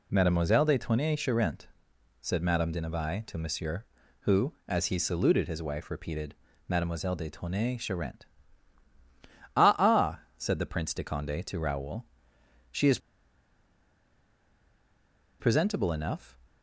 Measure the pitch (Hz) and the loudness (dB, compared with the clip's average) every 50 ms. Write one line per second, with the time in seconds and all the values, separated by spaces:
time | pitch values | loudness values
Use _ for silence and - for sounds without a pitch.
0 | _ _ 110 98 92 90 87 85 85 85 107 127 151 151 147 123 - - 117 120 | _ _ 2 4 4 6 4 4 4 4 4 4 4 4 2 0 2 0 0 0
1 | 147 160 151 147 - 139 117 117 110 80 - - - - - _ _ _ _ _ | 2 0 -2 -2 0 0 0 2 0 0 -2 -6 -16 -20 -20 _ _ _ _ _
2 | _ _ _ _ - - 92 82 85 87 85 82 82 82 80 85 82 80 82 82 | _ _ _ _ -6 -2 -2 0 2 2 2 2 2 0 0 -4 -4 -2 -2 -2
3 | 78 76 85 104 113 - - 82 80 78 - - 82 78 80 98 - _ _ _ | -2 -2 -4 -4 -6 -6 -6 -6 -6 -6 -6 -4 -4 -4 -4 -6 -8 _ _ _
4 | _ _ _ _ _ 117 98 95 117 156 - _ _ - 92 90 - - 95 87 | _ _ _ _ _ 2 2 2 2 0 -6 _ _ -4 -2 -2 -2 0 -2 -2
5 | - - 92 85 98 151 180 117 80 90 82 78 82 76 73 76 - - 82 76 | -2 -2 -2 2 2 2 2 2 0 -2 -4 -6 -4 -6 -6 -6 -6 -8 -10 -8
6 | - - 78 76 76 73 - _ _ _ _ _ _ - 90 87 85 85 85 82 | -6 -6 -6 -6 -6 -8 -12 _ _ _ _ _ _ -2 -2 -2 0 -2 -4 -4
7 | 90 92 92 80 82 78 - - - 87 90 101 113 123 127 117 - - 98 87 | -2 -4 -4 -4 -6 -8 -8 -8 -6 -4 -2 -2 -2 -2 -4 -6 -6 -6 -4 -4
8 | 80 64 - - - _ _ - - - - _ _ _ _ - _ _ _ - | -4 -6 -8 -14 -20 _ _ -20 -20 -20 -20 _ _ _ _ -20 _ _ _ -20
9 | - _ _ _ - - - - - - _ - 160 202 - - 185 220 226 185 | -20 _ _ _ -20 -20 -20 -20 -20 -4 _ 6 6 6 6 4 4 4 4 4
10 | 101 78 80 - - _ _ _ - - 95 80 85 - - 85 82 - - 90 | 2 2 -2 -8 -16 _ _ _ -4 -2 -2 -2 -2 -4 -2 -4 -4 -2 -4 -6
11 | 80 - 82 73 73 71 73 85 90 - - 85 80 76 71 69 67 71 80 113 | -4 -4 -4 -4 -2 -2 -4 -4 -4 -6 -6 -4 -2 -2 -2 -2 -4 -6 -8 -8
12 | - _ _ _ _ _ _ _ _ _ _ _ _ _ - - - 143 127 - | -10 _ _ _ _ _ _ _ _ _ _ _ _ _ -4 0 2 2 2 2
13 | _ _ _ _ _ _ _ _ _ _ _ _ _ _ _ _ _ _ _ _ | _ _ _ _ _ _ _ _ _ _ _ _ _ _ _ _ _ _ _ _
14 | _ _ _ _ _ _ _ _ _ _ _ _ _ _ _ _ _ _ _ _ | _ _ _ _ _ _ _ _ _ _ _ _ _ _ _ _ _ _ _ _
15 | _ _ _ _ _ _ _ _ - 120 110 147 180 214 - 220 110 85 80 76 | _ _ _ _ _ _ _ _ 0 2 4 4 2 2 0 0 0 0 0 0
16 | 76 87 139 175 - - - - - _ _ _ | -2 -2 -4 -4 -8 -20 -20 -20 -20 _ _ _